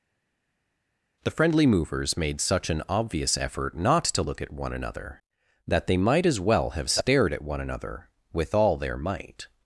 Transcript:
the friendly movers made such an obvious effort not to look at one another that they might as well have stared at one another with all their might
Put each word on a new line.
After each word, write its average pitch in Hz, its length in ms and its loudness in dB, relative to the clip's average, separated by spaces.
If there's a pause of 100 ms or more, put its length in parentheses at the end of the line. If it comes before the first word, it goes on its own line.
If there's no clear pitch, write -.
(1200)
the 101 60 0
friendly 156 360 4
movers 76 480 2
made 73 240 -2
such - 300 0
an 78 180 0
obvious 95 500 -2
effort 67 400 -4
not 135 280 2
to - 180 -2
look 76 180 -4
at - 140 -8
one 69 180 -6
another 64 520 -8 (440)
that 87 200 0
they 92 100 2
might 135 300 4
as 135 120 2
well 87 320 2
have 69 200 -4
stared 127 420 2
at 67 80 -6
one 73 180 -6
another 64 500 -8 (240)
with 82 200 -2
all 104 240 4
their 67 200 -4
might - 500 -8 (180)